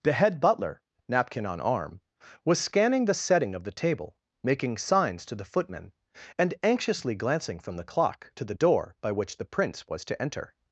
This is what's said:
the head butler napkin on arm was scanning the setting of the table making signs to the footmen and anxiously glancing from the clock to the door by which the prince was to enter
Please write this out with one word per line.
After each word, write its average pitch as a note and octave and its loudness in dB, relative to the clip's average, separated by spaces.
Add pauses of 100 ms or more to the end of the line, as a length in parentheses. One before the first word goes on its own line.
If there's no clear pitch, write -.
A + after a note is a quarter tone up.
the D3+ 4
head E3+ 4
butler C3 2 (260)
napkin A#2+ 0
on F2 -4
arm F#2+ -2 (420)
was E3 4
scanning A#3+ 2
the G3+ 2
setting D#3+ 2
of F2+ -8
the G2+ -6
table - -4 (260)
making B2+ 0
signs D3 0
to - -8
the G2 -10
footmen - -4 (480)
and F3 2
anxiously G#3+ 2
glancing A2 -2
from F2 -8
the F2 -8
clock - -2
to B2+ -6
the G2+ -6
door B2+ 2
by A2 -2
which G2+ -4
the G2 -8
prince - -4
was E2 -8
to - -6
enter C#3 -6 (180)